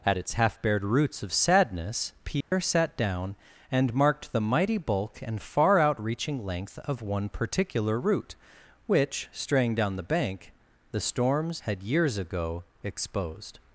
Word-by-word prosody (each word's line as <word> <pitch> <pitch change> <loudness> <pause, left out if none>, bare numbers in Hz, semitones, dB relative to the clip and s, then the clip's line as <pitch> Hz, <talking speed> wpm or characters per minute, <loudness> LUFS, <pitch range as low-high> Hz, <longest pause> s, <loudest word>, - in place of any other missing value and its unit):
At 100 -1 +4
its 90 - -4
half 115 -3 +2
bared 105 -2 +1
roots 130 +8 +1
of 100 -4 -7
sadness, 120 - +3
Pierre 155 +6 -1
sat 165 -2 +2
down, 95 -3 -2 0.4
and 130 -2 +2
marked 145 +3 +2
the 115 - +1
mighty 175 - +2
bulk 105 - -3
and 110 -2 -6
far 185 +6 +5
out 150 -6 +3
reaching 120 +4 -3
length 95 +1 -7
of 140 -5 -4
one 100 -1 -3
particular 115 - -1
root, - - -1 0.5
which, 135 0 +1
straying 125 -5 +1
down 105 -4 0
the 95 - -6
bank, 95 +2 -2 0.4
the - - -2
storms 150 +7 0
had 100 -3 -4
years 135 - +1
ago 85 -2 -4 0.2
exposed. 85 -6 -6
115 Hz, 155 wpm, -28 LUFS, 100-145 Hz, 0.5 s, far